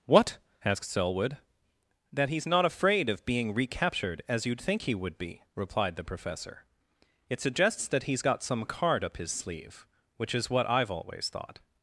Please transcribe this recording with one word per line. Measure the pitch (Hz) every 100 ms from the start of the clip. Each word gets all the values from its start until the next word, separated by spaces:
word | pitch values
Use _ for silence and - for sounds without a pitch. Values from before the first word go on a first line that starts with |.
"What?" | - 170 240 - _ _
asked | 104 98 -
Selwood. | 104 90 92 120 143 _ _ _ _ _ _ _
"That | 139 139
he's | 156 160
not | 180
afraid | 175 - 185 202 135
of | 98
being | - 123 113
recaptured | 104 131 - 175 - 95 80 -
as | 120
you'd | 120 120
think | - 214
he | -
would | 104 90 82
be," | 85 - _
replied | - 95 - 98
the | 85
Professor. | 87 90 90 80 - - _ _ _ _ _ _ _
"It | 123
suggests | 135 127 196 - -
that | 139
he's | - 131
got | 139 127
some | - 120
card | 110 - 170 127
up | 90 -
his | 85
sleeve | - 95 82 - - - _ _ _
which | 113
is | 123 -
what | 123 -
I've | 123 113
always | 87 92 - -
thought. | - - - _ _